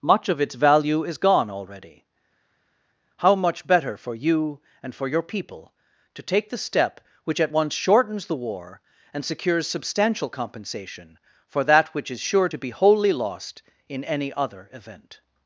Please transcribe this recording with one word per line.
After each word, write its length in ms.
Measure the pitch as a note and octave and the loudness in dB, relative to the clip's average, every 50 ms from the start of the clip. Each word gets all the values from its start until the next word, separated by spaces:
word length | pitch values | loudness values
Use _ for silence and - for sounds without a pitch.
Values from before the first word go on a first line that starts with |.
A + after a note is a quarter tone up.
Much 260 | - D3+ F#3+ G#3+ - | 6 4 4 4 4
of 140 | - E3+ C#3 | -2 0 0
its 140 | D3 C3+ - | -2 -4 0
value 480 | A#2+ C#3+ D3 D3 D#3 D3 D3 D3+ D#3 D#3 | 2 4 6 6 6 4 2 -2 -2 -2
is 160 | F3 D#3 - | -4 -6 0
gone 320 | - F#3+ G3 D#3 A#2+ G#2+ | 2 4 4 4 2 -2
already. 540 | G2 G2 G2 F#2 G2+ G2 F2+ E2 D2 _ _ _ _ _ _ _ _ _ _ _ _ _ _ _ _ _ _ _ _ _ _ _ _ | -6 -10 -10 -10 -14 -18 -18 -20 -20 _ _ _ _ _ _ _ _ _ _ _ _ _ _ _ _ _ _ _ _ _ _ _ _
How 160 | _ - F#3 G3+ | _ 4 4 4
much 320 | F#3+ F#3 F3 - - - | 6 2 -2 -2 -2 2
better 320 | - F3+ E3+ C#3 B2+ G#2 | 2 2 2 4 -2 -8
for 160 | G2+ - B2+ A#2 | -8 -8 -8 -8
you 460 | A2+ B2+ D#3+ E3 D#3 D#3 D3+ C#3+ C#3 _ _ _ _ - | -2 0 2 2 2 0 -2 -6 -10 _ _ _ _ -14
and 100 | B2+ A#2 | -14 -8
for 140 | - C#3 | -6 -6
your 160 | C3 C#3 E3 D#3+ | -2 -2 -4 -4
people 480 | - - G#3 D#3 - F#2+ D#2+ D#2+ _ _ _ _ _ _ _ _ _ _ | -4 -8 -8 -8 -8 -14 -18 -18 _ _ _ _ _ _ _ _ _ _
to 80 | - | -16
take 280 | - - F3+ G#3 G#3 _ | -6 -2 -2 -2 -2 _
the 80 | B3+ | -10
step 420 | G#3+ - - - F3+ C3 G#2 _ - _ _ _ _ _ | -10 -10 -2 2 2 2 2 _ -12 _ _ _ _ _
which 160 | D#3+ D#3 F3 | -6 0 0
at 140 | D#3+ C#3+ | 0 2
once 220 | D3+ D#3 D#3 D3 - | 2 0 0 0 -4
shortens 520 | - - F3+ G3+ A#3+ B3 G3+ G#3+ G#3 - | -4 2 4 4 4 4 2 -6 -10 -6
the 100 | - E3 | -6 -6
war 460 | C3 A#2+ A#2 G#2 F2+ F2 F2+ F#2+ G2+ _ _ _ _ _ _ - | -4 -4 -6 -6 -8 -10 -14 -18 -20 _ _ _ _ _ _ -10
and 120 | D3 C3+ | -8 -6
secures 420 | - D#3+ - - F3+ E3+ E3+ D3+ | -6 -8 -4 -2 0 0 0 -2
substantial 600 | - - D#3+ - - - G#3 G3+ A3+ G#3+ - D#3 B2+ | -4 -6 -8 -8 -6 0 0 0 0 0 -2 -6 -8
compensation 880 | - C3+ A#2+ A2 - A2+ G2+ - - G#2+ F#2+ - - - E2+ D#2+ D#2+ _ _ _ _ _ _ | -6 -8 -8 -8 -10 -14 -14 -10 -10 -10 -10 -12 -16 -18 -18 -20 -20 _ _ _ _ _ _
for 160 | _ - D3 C3 | _ -4 -2 4
that 320 | C3+ D3+ D#3 D#3 - - | 6 6 6 6 4 -6
which 160 | D3+ - - | -6 -6 -6
is 80 | B2+ A2 | -10 -8
sure 300 | - - - G3 F#3 | -6 0 2 2 2
to 120 | E3+ D#3 C3 | 2 -2 -6
be 120 | - B2+ | -8 -10
wholly 420 | A2 - F#3+ G3+ G#3+ G#3+ G3+ G3+ | -2 4 6 6 6 6 4 0
lost 480 | E3+ B2+ A2+ G2+ F#2 F#2+ - - - - _ _ _ _ _ | 0 0 -2 -4 -6 -8 -14 -16 -16 -18 _ _ _ _ _
in 160 | _ C#3+ C3 | _ -10 -8
any 300 | C#3 B2 D#3 C#3+ C#3+ C#3 | -6 -4 -4 -4 -4 -6
other 360 | - C#3 C#3 A#2+ G2+ F#2+ F#2 _ | -4 -4 -4 -4 -6 -16 -18 _
event. 480 | B2+ B2 G2+ A2 G2+ A2 _ _ - _ _ _ _ _ _ | -20 -18 -18 -18 -20 -20 _ _ -20 _ _ _ _ _ _